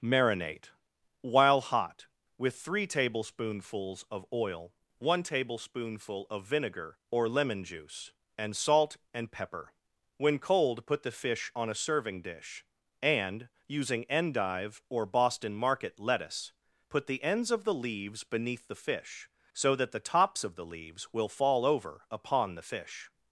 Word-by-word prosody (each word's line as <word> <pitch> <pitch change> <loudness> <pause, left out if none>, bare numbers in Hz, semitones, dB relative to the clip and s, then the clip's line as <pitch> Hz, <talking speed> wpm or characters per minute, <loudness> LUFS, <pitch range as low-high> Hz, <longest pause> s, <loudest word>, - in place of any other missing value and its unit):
Marinate, 115 -11 +3 0.5
while 135 +2 +8
hot, - - -1 0.3
with 130 0 0
three 200 +5 -1
tablespoonfuls 110 - -2
of 95 - -8
oil, 90 -7 -3 0.2
one 170 +8 +3
tablespoonful 115 - -4
of 105 -2 -7
vinegar 150 +9 -2
or 120 -1 +3
lemon 120 -6 +1
juice, 85 -4 -11 0.3
and 105 -1 -4
salt 150 0 +5 0.2
and 115 -2 -5
pepper. - - -9 0.4
When 145 0 +3
cold 125 -12 +3
put 145 -1 -1
the 125 - -3
fish 115 0 -2
on 115 -1 -1
a 110 - -2
serving 145 - -1
dish, - - -11 0.4
and, 105 +6 +2 0.2
using 135 -5 -1
endive 110 - -1
or 120 -3 -1
Boston 125 0 +2
Market 130 +4 0
lettuce, - - -1 0.4
put 145 -1 -1
the 135 +1 -3
ends 225 +8 +2
of 230 -2 +1
the 215 -2 +2
leaves 110 -3 -5
beneath 115 +1 -4
the - - -8
fish, - - -5 0.2
so 135 -1 +4
that 130 -2 0
the - - -7
tops 190 +2 +5
of 90 - -5
the 85 - -10
leaves 80 +3 -12
will 110 -2 0
fall 135 -1 +3
over 145 -9 +1
upon - - 0
the - - -12
fish. - - -9
120 Hz, 145 wpm, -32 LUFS, 105-140 Hz, 0.5 s, while